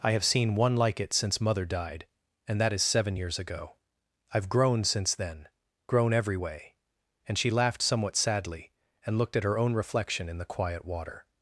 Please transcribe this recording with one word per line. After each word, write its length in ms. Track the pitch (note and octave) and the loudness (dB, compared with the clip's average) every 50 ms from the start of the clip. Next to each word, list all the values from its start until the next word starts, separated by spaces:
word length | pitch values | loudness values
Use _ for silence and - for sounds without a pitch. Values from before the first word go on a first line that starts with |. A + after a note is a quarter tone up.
| - | 2
"I 80 | A2+ | 2
have 120 | A2 G#2+ - | 2 2 2
seen 320 | - - C3 A#2+ A2+ G#2 | 2 2 4 4 4 4
one 200 | G#2 A#2 B2+ B2 | 4 4 4 4
like 240 | A#2 A#2 A2+ F#2+ - | 4 2 2 2 -2
it 140 | G2+ - - | -4 -2 0
since 280 | - - G2+ - - | 0 0 0 0 0
mother 240 | A2 G#2+ G#2+ F#2+ F#2 | 2 0 2 0 0
died, 400 | E2+ F#2 F2+ E2+ E2 D#2+ D#2+ - _ _ _ _ _ _ _ _ | -2 -2 -4 -4 -6 -8 -12 -14 _ _ _ _ _ _ _ _
and 140 | - G#2+ G#2 | -4 0 2
that 120 | A2+ A2+ G#2 | 2 2 2
is 100 | F#2+ - | 0 0
seven 320 | - - A#2 G#2 G#2 F#2+ | 2 2 2 2 2 -2
years 260 | F#2 F#2 F2 E2 - | -2 -4 -4 -6 -6
ago. 360 | F#2 - F2+ E2+ E2 - - _ _ _ _ _ _ _ _ _ _ _ | -8 -8 -8 -10 -10 -14 -16 _ _ _ _ _ _ _ _ _ _ _
I've 180 | - A2+ F#2+ F#2+ | -4 -2 -2 2
grown 340 | - B2+ C3 C3 B2 A2+ G#2 | 2 4 4 4 4 2 2
since 300 | - - G#2+ F#2+ - - | 0 0 0 -2 -2 -2
then, 340 | - G2 E2+ D#2+ D2+ D2+ - _ _ _ _ _ _ _ | -2 -4 -6 -8 -12 -16 -20 _ _ _ _ _ _ _
grown 240 | - B2+ A#2+ A#2 A#2 | 2 2 4 4 4
every 260 | A2+ A#2 A2 G#2 G2 | 4 2 2 0 -2
way," 400 | F#2 F2+ E2 D#2 D2+ - - _ _ _ _ _ _ _ _ _ _ _ | -2 -4 -6 -8 -10 -16 -20 _ _ _ _ _ _ _ _ _ _ _
and 100 | - A2+ | -4 -2
she 120 | - - A#2+ | 0 0 2
laughed 320 | A2 A#2+ B2 A#2+ A2+ - | 2 4 2 2 2 0
somewhat 340 | - - C3+ A#2 G#2 G2 - | 0 0 2 2 0 0 0
sadly, 560 | - - A#2 G#2+ G2+ F#2 E2+ E2 D#2+ - - _ _ _ _ _ _ _ | 0 0 2 0 0 -2 -4 -10 -10 -14 -20 _ _ _ _ _ _ _
and 120 | - G#2+ | -2 0
looked 180 | A2 A#2+ - - | 0 0 2 0
at 80 | A#2 G2 | 0 2
her 140 | G2+ G#2 | 2 2
own 160 | A2 A#2+ A#2+ A#2 | 2 2 2 2
reflection 540 | A2 G#2 - - A#2 G2+ - - - F#2 | 0 -2 0 -2 -2 -2 -2 -4 -6 -6
in 100 | E2+ E2+ | -6 -6
the 80 | E2+ F2 | -8 -8
quiet 380 | - - - F#2+ F2 E2+ E2+ - | -6 -4 -2 -2 -2 -2 -6 -6
water. 440 | F2+ F2 E2+ D#2+ D#2 - - - _ _ _ | -6 -6 -6 -6 -8 -12 -14 -18 _ _ _